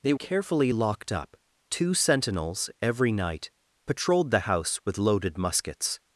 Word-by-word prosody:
They 140 Hz, +1 st, +3 dB
carefully 165 Hz, -4 st, 0 dB
locked 110 Hz, -3 st, -1 dB
up, -, -, -6 dB, 0.3 s
two 175 Hz, +1 st, 0 dB
sentinels, 100 Hz, -, +2 dB
every 120 Hz, +1 st, +2 dB
night, 85 Hz, -6 st, -4 dB, 0.3 s
patrolled 180 Hz, -5 st, +1 dB
the 110 Hz, -5 st, +2 dB
house -, -, +1 dB
with -, -, -3 dB
loaded 100 Hz, -4 st, +1 dB
muskets. 90 Hz, -2 st, -1 dB
115 Hz, 135 wpm, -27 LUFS, 100-140 Hz, 0.3 s, They